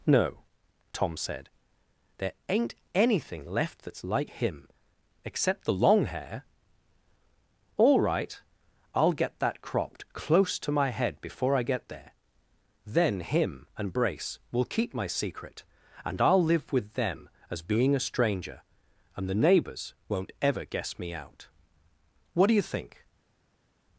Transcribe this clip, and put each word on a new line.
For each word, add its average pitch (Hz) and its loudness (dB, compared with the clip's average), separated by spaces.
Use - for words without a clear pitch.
"No," 98 4
Tom 82 -2
said; 69 -8
"there 95 -4
ain't 233 -2
anything 165 0
left 127 -4
that's - -12
like 117 -2
him 80 -4
except - -4
the 110 0
long 139 4
hair." 80 -10
"All 247 6
right, 101 0
I'll 160 2
get 135 -4
that - -2
cropped - -6
close - 2
to - -4
my 143 0
head 104 -2
before 135 0
I 127 2
get 127 -4
there; 69 -14
then 113 0
him 90 -2
and 104 -4
Brace 98 -2
will 123 0
keep - -4
my 113 -4
secret, - -8
and 92 -4
I'll 175 6
live 160 0
with 107 -2
them 82 -4
as 87 -6
being 123 2
a 131 -2
stranger, 95 -2
and 98 -4
the 95 2
neighbors 151 2
won't 95 -4
ever 123 0
guess - -6
me 85 -6
out. - -14
What 190 4
do 233 4
you 214 4
think?" - -10